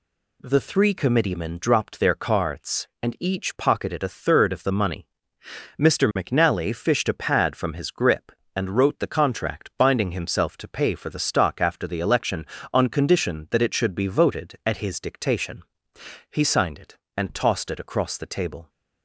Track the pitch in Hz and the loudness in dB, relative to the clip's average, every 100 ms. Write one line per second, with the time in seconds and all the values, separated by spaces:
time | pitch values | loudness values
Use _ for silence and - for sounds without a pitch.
0 | _ _ _ _ 127 135 - 190 208 196 | _ _ _ _ 0 0 2 2 2 2
1 | 135 120 98 87 82 85 117 113 - - | 2 2 2 -2 -4 -4 2 2 2 0
2 | 95 82 - 107 85 71 - - - _ | 2 2 0 0 0 -4 -8 -8 -8 _
3 | 120 - 180 190 - - - 113 92 80 | -6 -4 -4 -4 -6 -2 0 0 -2 -4
4 | 92 - - 156 101 87 98 98 101 80 | -6 -4 2 4 4 0 -2 0 0 -2
5 | - _ _ _ - - - - 156 - | -12 _ _ _ -18 -18 -16 2 2 4
6 | 123 101 - 139 160 98 85 117 - 147 | 0 0 -2 2 2 2 -2 -2 0 0
7 | - 101 - 135 82 - 85 80 - - | 0 -4 0 2 2 0 -6 -6 -10 0
8 | 123 98 _ _ _ - 95 104 139 - | 2 2 _ _ _ -6 -2 2 2 0
9 | 98 - 143 117 78 76 - _ 131 127 | -4 0 0 0 -6 -8 -18 _ 2 4
10 | 92 90 85 - 80 - - - 139 85 | 0 -2 -2 -2 -2 -4 -12 -2 -2 -2
11 | 80 80 - 147 95 - 87 - 85 85 | -8 -6 -2 2 2 2 0 0 -6 -2
12 | 90 120 - 85 78 - - 127 127 143 | 2 0 0 -6 -8 -14 0 2 2 2
13 | 143 175 - 78 78 117 117 - 110 90 | 4 2 2 -6 -2 0 2 0 -2 0
14 | 98 110 165 80 85 - 113 110 101 87 | -2 4 2 2 -10 -6 -4 -2 -4 -4
15 | 85 - - 113 - - - _ _ - | -8 -6 -2 -2 -2 -10 -18 _ _ -20
16 | - - _ - 147 127 87 73 69 - | -20 -20 _ -2 0 2 0 -4 -18 -20
17 | _ - 95 - 123 98 - - - 113 | _ -6 -6 0 0 0 -4 -8 -4 -4
18 | 87 - - - 87 76 80 _ _ _ | -4 -6 -8 -4 -6 -6 -16 _ _ _